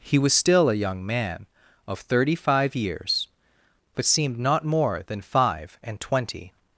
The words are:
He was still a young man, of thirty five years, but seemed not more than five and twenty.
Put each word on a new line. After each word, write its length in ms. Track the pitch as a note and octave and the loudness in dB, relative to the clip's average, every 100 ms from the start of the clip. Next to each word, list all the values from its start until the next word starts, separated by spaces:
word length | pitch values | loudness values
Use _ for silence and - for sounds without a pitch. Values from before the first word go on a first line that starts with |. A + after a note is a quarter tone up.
He 140 | - C#3+ | 2 2
was 160 | C#3 | 4
still 400 | - - F3+ D3+ | 2 4 4 4
a 80 | G#2+ | 2
young 260 | G2+ F#2+ | -2 -4
man, 440 | F#2+ A#2+ G2+ E2+ G2 _ _ _ | -4 -4 -4 -8 -14 _ _ _
of 140 | - G2 | -10 -10
thirty 400 | - B2 C3+ E3 | 0 2 2 0
five 380 | - C3+ C3+ | 0 2 0
years, 540 | C3 G2+ D#2+ - - - _ _ _ _ _ _ | -2 -4 -6 -4 -4 -4 _ _ _ _ _ _
but 100 | - | -4
seemed 340 | B2 - C#3+ A#2 | 0 0 0 -2
not 240 | B2+ D#3 | 0 0
more 420 | D#3 D#3+ C3+ E2+ - | 0 0 0 -2 -6
than 160 | G#2 | -10
five 560 | - C3 B2 D#2 D#2 - | 0 2 2 0 -10 -14
and 160 | A#2 G#2+ | -12 -10
twenty. 560 | - C3 A#2 F2 F2 _ _ | -2 -2 -2 -10 -16 _ _